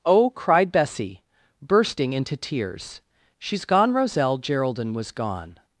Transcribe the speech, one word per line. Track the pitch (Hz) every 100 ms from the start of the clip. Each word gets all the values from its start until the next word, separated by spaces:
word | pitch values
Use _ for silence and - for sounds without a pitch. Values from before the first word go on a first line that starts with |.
"Oh," | 170 196 247
cried | - - 170 190
Bessie, | 175 147 - 98 95 _ _ _ _
bursting | 139 208 220 - 131
into | 135 131
tears, | 143 - 135 95 - - - _ _ _ _
"she's | - 202
gone | - 190 226
Roselle | 254 262 160 131 135
Geraldine | 123 139 131 120 113
was | 113 110
gone." | - 110 92 82 87 _ _